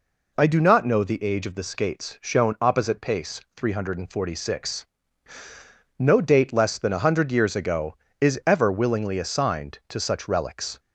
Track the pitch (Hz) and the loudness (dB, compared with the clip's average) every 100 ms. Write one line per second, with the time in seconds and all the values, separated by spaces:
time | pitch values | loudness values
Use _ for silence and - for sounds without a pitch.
0 | _ _ _ - 151 160 165 220 117 110 | _ _ _ 2 2 4 4 4 4 0
1 | 98 107 104 101 98 92 90 - 101 - | 0 -2 -2 -2 -4 -8 -10 -4 -4 -4
2 | - - - 127 113 110 120 127 113 104 | -14 -14 -2 2 2 2 0 0 -2 -4
3 | - 101 76 - _ - 117 101 95 92 | -4 -6 -6 -16 _ -6 -4 -2 -4 -6
4 | 90 107 92 80 - 95 - - - _ | -6 -6 -6 -6 -6 -6 -8 -12 -14 _
5 | _ _ _ - - - - _ _ - | _ _ _ -20 -20 -20 -20 _ _ -2
6 | 131 214 156 139 135 113 110 - 107 92 | 4 4 6 4 4 2 0 0 -2 0
7 | 147 165 147 123 107 104 87 82 78 - | 2 2 0 2 2 0 -2 -2 -4 -10
8 | _ _ 143 131 - 185 110 95 120 110 | _ _ 0 2 0 4 2 2 0 0
9 | 104 95 85 - 135 80 71 - _ - | -2 -4 -4 -2 -2 -2 -8 -16 _ -8
10 | - 92 - 87 67 - - - _ | -4 -4 0 -2 -2 -10 -12 -12 _